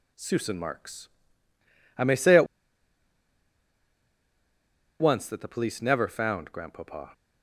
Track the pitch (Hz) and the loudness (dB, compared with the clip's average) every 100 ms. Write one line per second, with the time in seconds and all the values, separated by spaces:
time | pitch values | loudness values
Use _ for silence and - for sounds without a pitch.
0 | _ - - 180 - 90 82 - - - | _ -18 -4 -4 -2 -8 -8 -10 -16 -20
1 | - _ _ _ _ _ _ _ _ - | -20 _ _ _ _ _ _ _ _ -4
2 | 131 131 180 175 147 _ _ _ _ _ | 0 2 8 8 6 _ _ _ _ _
3 | _ _ _ _ _ _ _ _ _ _ | _ _ _ _ _ _ _ _ _ _
4 | _ _ _ _ _ _ _ _ _ _ | _ _ _ _ _ _ _ _ _ _
5 | 160 117 - 107 - - 117 - 117 135 | 2 2 -4 -12 -10 -6 -6 -4 0 0
6 | 101 - 110 95 73 - 82 - 85 78 | 0 -2 -4 -4 -8 -14 -14 -16 -14 -14
7 | 69 - _ _ | -16 -20 _ _